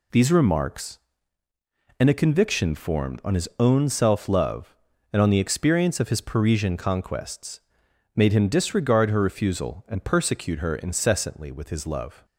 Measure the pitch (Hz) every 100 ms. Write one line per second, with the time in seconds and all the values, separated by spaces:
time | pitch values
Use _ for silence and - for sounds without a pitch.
0 | _ 120 127 175 120 78 69 - - -
1 | _ _ _ _ _ _ _ _ _ _
2 | 135 143 160 147 214 - 85 76 - 78
3 | 67 62 - 95 85 - 120 131 143 -
4 | 113 104 - 95 67 55 - _ _ _
5 | _ 104 104 101 95 - 147 170 175 -
6 | 123 117 - 117 110 110 101 87 98 92
7 | - 62 - - - - _ _ _ _
8 | _ 113 107 107 101 151 - 214 131 113
9 | 110 107 98 - 101 90 62 78 - 95
10 | - 170 - - - 78 85 76 92 90
11 | 117 104 - - 76 67 - 80 78 71
12 | 62 - _